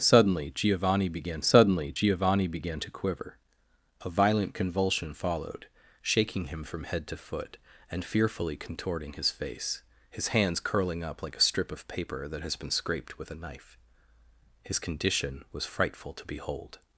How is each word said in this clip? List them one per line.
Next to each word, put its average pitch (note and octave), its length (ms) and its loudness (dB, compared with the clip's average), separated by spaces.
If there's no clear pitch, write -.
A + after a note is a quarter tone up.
Suddenly F#2+ 540 6
Giovanni F#2+ 540 2
began E2 340 -6
suddenly F#2+ 520 6
Giovanni F#2+ 540 2
began D#2+ 340 -4
to - 100 -10
quiver. - 460 -6
A F#2+ 60 -4
violent G2+ 440 4
convulsion F#2 600 0
followed, E2 540 -4
shaking G2 460 0
him D#2 180 -6
from D#2 180 -8
head D#2 240 -4
to D#2 100 -8
foot - 420 -8
and F2 140 -6
fearfully F2+ 540 0
contorting D#2+ 560 -6
his - 180 -2
face, - 520 -6
his - 180 -6
hands G2 300 2
curling F2+ 420 -2
up D#2+ 220 -6
like D#2 140 -10
a - 100 4
strip - 240 0
of - 160 -10
paper C#2+ 400 -6
that D2+ 160 -6
has E2+ 140 -6
been C#2+ 140 -8
scraped - 460 -4
with - 140 -10
a D#2+ 80 -10
knife. D#2 400 -14
His - 140 -4
condition C#2 720 -2
was D#2 120 -6
frightful - 500 -4
to - 100 -14
behold. - 540 -8